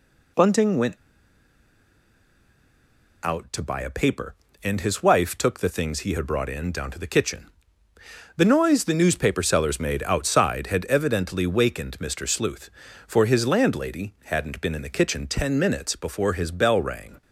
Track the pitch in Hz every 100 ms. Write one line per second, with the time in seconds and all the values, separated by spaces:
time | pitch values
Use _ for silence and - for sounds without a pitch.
0 | _ _ _ - 190 202 214 160 120 -
1 | _ _ _ _ _ _ _ _ _ _
2 | _ _ _ _ _ _ _ _ _ _
3 | _ _ 85 82 - - 80 69 67 -
4 | 143 - - - _ _ 101 101 107 -
5 | 190 120 87 - 127 - 95 - 80 76
6 | 101 69 76 73 65 71 87 80 69 73
7 | 73 156 - 64 - _ _ _ _ _
8 | - - - - 180 294 330 277 - 160
9 | 175 - 113 92 87 85 78 71 76 71
10 | - 87 - 139 87 64 71 98 - 143
11 | 151 107 90 92 90 95 120 - 67 -
12 | 73 - 67 - - - - - - -
13 | - 117 110 123 117 196 247 78 67 73
14 | 104 _ - 78 73 - 87 78 69 -
15 | 175 69 69 - 139 139 185 71 - -
16 | 87 - 101 92 82 87 117 107 67 58
17 | 52 - _